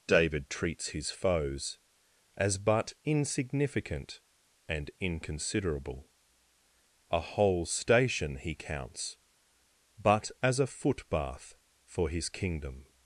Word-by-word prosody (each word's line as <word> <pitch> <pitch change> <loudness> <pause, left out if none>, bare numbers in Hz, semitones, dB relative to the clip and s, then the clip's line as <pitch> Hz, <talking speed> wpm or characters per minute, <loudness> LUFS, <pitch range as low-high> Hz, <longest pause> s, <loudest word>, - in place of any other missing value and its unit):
David 80 -4 +5
treats - - -2
his 75 - -3
foes 75 -7 -1 0.6
as 100 0 +2
but 110 +3 +2
insignificant 140 - -1 0.5
and 75 -3 -3
inconsiderable; 80 - -3 1.0
a - - +3
whole 95 -5 +3
station 110 - +4
he 80 +3 -6
counts - - -6 0.8
but 105 +1 +5
as 130 +1 +4
a 140 - +5
footbath - - -2 0.3
for - - -1
his 85 -1 -2
kingdom. 70 -8 -5
85 Hz, 95 wpm, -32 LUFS, 75-110 Hz, 1.0 s, David